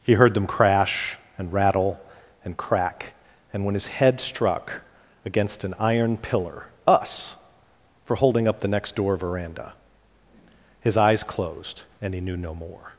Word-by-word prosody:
He 120 - +6
heard 120 +1 +7
them 100 -3 0
crash 100 -1 +2 0.2
and 95 -2 -8
rattle 100 -1 +2 0.4
and - - -10
crack, - - -2 0.4
and 100 -1 -4
when 100 0 -1
his 100 0 -3
head 130 -2 +3
struck 130 -1 -2 0.5
against 105 -1 0
an 95 -2 -5
iron 115 +1 +1
pillar 95 -6 -4 0.2
us - - +3 0.7
for - - -1
holding 115 -4 +3
up 110 - 0
the 100 - -2
next 105 +2 -2
door 100 -2 0
veranda. 90 -2 -8 1.1
His - - 0
eyes 110 0 +5
closed - - -8 0.2
and 95 -2 -5
he 90 - -6
knew 90 0 -6
no 85 -3 -8
more. 85 0 -14
100 Hz, 150 wpm, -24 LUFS, 95-110 Hz, 1.1 s, heard